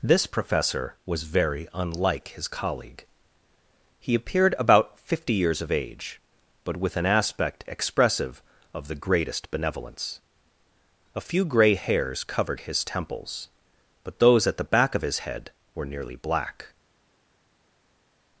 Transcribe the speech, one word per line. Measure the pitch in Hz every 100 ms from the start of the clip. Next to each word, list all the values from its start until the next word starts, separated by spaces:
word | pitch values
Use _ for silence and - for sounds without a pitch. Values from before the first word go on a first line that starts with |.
This | 113 180
professor | - - - 82 - 67 64 -
was | - 82
very | 78 90 80 73 85
unlike | 90 90 85 95 73 -
his | - -
colleague. | - 95 67 58 - - _ _ _ _ _ _ _ _ _
He | -
appeared | 117 - 185 185 -
about | 117 107 - _
fifty | - 117 -
years | 104 85 80
of | 78
age, | 78 62 57 - - _ _ _ _
but | -
with | 87 90 92
an |
aspect | 90 107 - - 76 - -
expressive | - - - 120 - 67 62 _ _ _
of | 82 73
the |
greatest | 73 92 90 80 - -
benevolence; | 78 78 69 60 - - - _ _ _ _ _ _ _ _ _
a | -
few | - 175
grey | 180 117 107
hairs | 98 - 95 65 65
covered | - - 101 69
his | - 76
temples, | - 92 82 57 - - - _ _ _ _ _
but | - -
those | 120 120 101
at | -
the |
back | 80 113 135
of | 98
his | 76 -
head | - 57 - _ _
were | -
nearly | 71 71 64 62
black. | 76 80 64 - - _ _ _ _ _ _ _ _ _ _ _ _ _ _ _ _ _